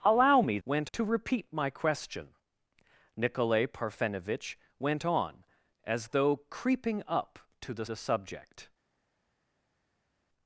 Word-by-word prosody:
"Allow 255 +6 +8
me 105 - +1
went 150 +2 -1
to 230 - -1
repeat 230 0 -1
my 145 -3 -1
question," 155 0 -3 0.8
Nikolay 115 -1 +2
Parfenovitch 110 -5 -4 0.2
went 150 +2 -1
on 160 - -1 0.4
as 115 +1 -3
though 140 +2 +3
creeping 225 - -1
up - - -2 0.2
to - - -7
the 110 0 -6
the 110 0 -6
subject. 110 -3 -5
145 Hz, 110 wpm, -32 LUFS, -, 0.8 s, Allow